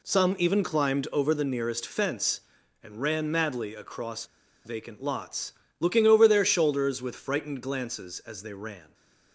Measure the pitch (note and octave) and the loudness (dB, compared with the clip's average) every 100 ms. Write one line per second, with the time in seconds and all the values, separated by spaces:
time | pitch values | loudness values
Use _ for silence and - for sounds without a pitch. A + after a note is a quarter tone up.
0 | - G3+ F#3 E3+ F3 G3+ - D#3 C#3+ C#3 | 2 2 2 2 2 2 2 0 2 0
1 | C3+ D3 C#3 D3+ C#3+ B2 A#2 A2+ - - | 0 0 2 0 0 -2 -2 -4 -6 -2
2 | G3 A2+ - - _ _ _ _ C3 G#2+ | -2 0 -4 -4 _ _ _ _ -16 -4
3 | C#3+ D#3 D#3 E3 D#3 B2+ G#2+ G#2+ G2+ - | -2 -2 -2 -2 -2 -2 -6 -8 -12 -8
4 | A2+ A2 - _ _ _ - A2+ A#2 G#2+ | -8 -8 -12 _ _ _ -10 -10 -10 -8
5 | C#3+ B2 F2+ - - _ _ _ E3+ A3+ | -6 -6 -8 -12 -12 _ _ _ 2 4
6 | A3 A3 A3 G#3 G3 - D#3 C#3 C#3 A#2+ | 6 8 8 6 2 4 2 2 -2 -2
7 | B2 - - C#3+ D3 C#3 B2+ C#3 A#2+ - | -8 -8 -4 -4 -4 -8 -6 -6 -6 -8
8 | F#2 - - G#2 G#2 G2 A2 G2 D#2 _ | -10 -12 -12 -12 -12 -10 -10 -12 -18 _
9 | _ _ _ | _ _ _